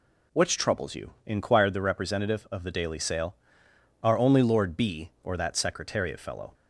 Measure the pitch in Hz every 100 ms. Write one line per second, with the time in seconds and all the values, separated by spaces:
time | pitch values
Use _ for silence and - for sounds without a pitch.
0 | _ _ _ 147 180 - - 95 69 64
1 | 50 - - 104 - 113 98 98 95 90
2 | 92 98 104 107 - 101 87 87 85 78
3 | - 82 82 - _ _ _ _ _ _
4 | 113 110 127 135 120 113 95 80 113 78
5 | 82 _ 90 90 85 - 90 - 82 107
6 | 90 - - 57 - _